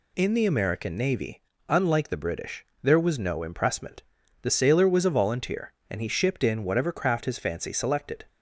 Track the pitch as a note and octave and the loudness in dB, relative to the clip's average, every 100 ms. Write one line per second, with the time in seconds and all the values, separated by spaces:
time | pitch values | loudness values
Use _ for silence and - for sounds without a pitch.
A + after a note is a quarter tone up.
0 | _ - F#3+ A#3 G#3+ C3 F#2+ G#2 G2 F2 | _ -2 0 2 2 2 2 0 -4 -2
1 | C3+ A#2 D2 - _ _ - E3 F#3 D#3 | 0 0 -4 -12 _ _ 0 2 4 2
2 | D3 D#2+ E2+ E2 - - _ _ B2+ D#3+ | 0 -4 -2 -4 -8 -14 _ _ -2 0
3 | E3+ C#3+ F2+ D#2 E2 F2 G2 - - - | -2 -2 -2 -2 -6 -2 -2 -2 -12 -18
4 | _ _ _ _ A#2+ - C3 D#3+ F#3+ F3+ | _ _ _ _ -4 2 4 6 6 4
5 | F3+ C3+ G2+ B2 - - - _ _ G#2+ | 2 2 2 0 -4 -8 -10 _ _ -6
6 | A2+ - F#3 - A#2 A2 F#2+ G#2 D#3 - | -4 0 0 2 0 0 0 0 0 -2
7 | C3+ A#2+ - A#2+ - E2 - - B2 C#3+ | 0 0 -2 -4 -4 -4 -6 -4 -2 -2
8 | - - - _ | -4 -12 -12 _